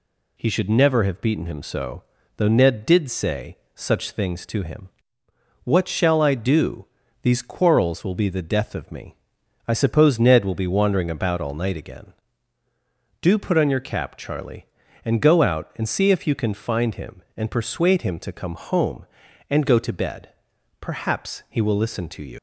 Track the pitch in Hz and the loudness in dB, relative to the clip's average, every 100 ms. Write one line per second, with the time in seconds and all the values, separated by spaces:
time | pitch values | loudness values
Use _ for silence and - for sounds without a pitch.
0 | _ _ _ _ 113 - 98 113 139 127 | _ _ _ _ -2 -2 2 4 4 4
1 | 98 90 113 95 85 76 - 78 65 76 | 0 0 -2 -2 -6 -8 -8 -6 -6 -8
2 | _ _ _ - 107 113 131 113 107 175 | _ _ _ -2 2 6 4 2 2 2
3 | 139 - 87 69 67 - _ - - 107 | 2 -4 -4 -4 -10 -18 _ -16 -2 -2
4 | - - 95 87 - 107 82 - 95 _ | -2 -4 -4 -4 -6 -6 -6 -10 -16 _
5 | _ _ _ _ _ _ - 165 185 - | _ _ _ _ _ _ 0 0 0 0
6 | 165 160 151 131 110 156 90 - - _ | 2 4 2 2 2 2 2 -4 -16 _
7 | _ _ 123 123 - - 180 143 87 82 | _ _ 0 0 -4 2 4 4 2 -2
8 | 95 92 101 92 82 107 - 87 - 71 | -6 0 0 -2 -2 -2 -2 -8 -10 -14
9 | 52 _ _ _ _ _ - 117 131 151 | -14 _ _ _ _ _ -4 0 2 4
10 | 156 113 120 123 98 90 92 98 104 98 | 4 6 6 6 4 -2 0 2 2 0
11 | 85 80 92 87 73 73 95 82 73 64 | -2 -2 -2 -2 -4 -4 -4 -4 -10 -16
12 | - _ _ _ _ _ _ _ _ _ | -18 _ _ _ _ _ _ _ _ _
13 | _ _ 170 208 - 160 147 135 131 98 | _ _ 2 2 2 2 2 0 -2 -4
14 | 69 - - 73 71 - _ _ _ _ | -4 -10 -10 -8 -8 -14 _ _ _ _
15 | 117 113 151 170 113 80 - - 110 - | -2 2 4 4 2 0 -6 -8 -6 0
16 | 196 185 - 139 110 98 - 113 120 - | 2 2 0 -2 -2 -4 -4 -2 -2 -4
17 | 65 90 _ - 107 120 - - 175 190 | -12 -14 _ -8 -4 -4 -6 0 2 2
18 | 107 82 - - 87 85 - 180 104 60 | -2 -6 -8 -8 -8 -8 -4 -2 0 -4
19 | - _ _ _ _ 147 143 117 - 92 | -16 _ _ _ _ -2 2 2 0 -4
20 | 87 50 - _ _ _ _ _ - 147 | -6 -6 -18 _ _ _ _ _ -10 -8
21 | - 131 - - _ 120 107 101 113 - | -4 -4 -6 -16 _ -2 0 0 -2 -4
22 | 82 - 71 60 | -10 -10 -14 -12